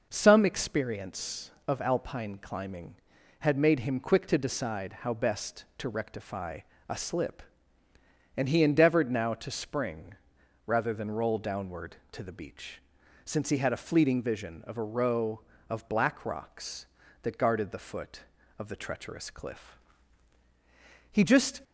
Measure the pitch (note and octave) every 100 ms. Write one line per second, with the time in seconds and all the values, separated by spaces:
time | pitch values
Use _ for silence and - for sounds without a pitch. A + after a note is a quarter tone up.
0 | _ - G#3+ G#3+ G3 - - D3+ B2+ G#2
1 | F#2 - - - - - - C3 G#2+ B2
2 | - B2+ G#2+ G2 - F#2+ G2 F2+ E2+ -
3 | _ _ _ _ D3+ C#3 D#3 D3 A2+ B2+
4 | - F#3+ - E3 B2+ - A#2+ G#2 F#2+ -
5 | A#2+ A2+ A#2+ G#2 - - - - C3 A2
6 | - - - G2+ F2 D#2 - _ - -
7 | - F3 D#3 - - _ _ _ _ _
8 | _ _ _ - C3 E3 D3+ D3 E3 E3
9 | B2+ B2 A2+ A2+ - - - D3+ A2 D#2
10 | - - _ _ _ _ - A2+ A2+ G#2+
11 | G#2+ G#2+ A#2 A2 G#2 G2 F#2+ E2+ E2+ -
12 | _ - F#2 F2 D2+ - - - _ _
13 | _ - - D#3 C3+ C#3 C3 A#2 - E3
14 | C#3 B2+ A#2+ G#2 F#2+ E2 - A2 G#2+ A#2
15 | B2 A#2 A2 A2 - - _ A2+ - A2
16 | C#3 - A#2 D#2+ - - - - - _
17 | - - A#2 G2+ A#2+ A2+ G2+ - - F#2+
18 | D#2 - - _ _ - G#2+ - - -
19 | - - - - - - - - _ _
20 | _ _ _ _ _ _ _ _ - -
21 | _ - F3+ C4 - - -